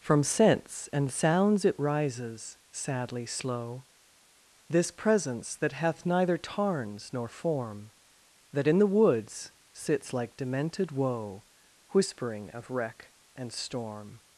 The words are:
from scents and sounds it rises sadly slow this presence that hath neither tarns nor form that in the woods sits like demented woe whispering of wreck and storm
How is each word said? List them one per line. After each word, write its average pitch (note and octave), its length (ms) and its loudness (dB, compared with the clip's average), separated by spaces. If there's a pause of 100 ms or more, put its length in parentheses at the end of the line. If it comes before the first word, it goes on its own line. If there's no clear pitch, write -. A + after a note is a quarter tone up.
from D3 220 4
scents - 640 2
and C#3+ 220 0
sounds F#3+ 520 4
it F#3+ 160 2
rises C3+ 760 -4 (140)
sadly B2 560 -6
slow B2 560 -6 (840)
this E3+ 220 2
presence D#3+ 680 0
that D3 200 -2
hath D#3 320 -2
neither F3+ 320 2
tarns C#3 720 -4
nor A#2+ 160 -6
form A2+ 640 -4 (640)
that C#3 160 2
in E3+ 100 6
the G3+ 140 6
woods D#3 580 4 (220)
sits - 400 -2
like A#2+ 240 -4
demented C#3+ 560 -4
woe A#2 500 -2 (460)
whispering A2 600 -2
of A#2 200 -12
wreck A#2 380 -4 (260)
and B2 160 -10
storm G#2+ 720 -10 (160)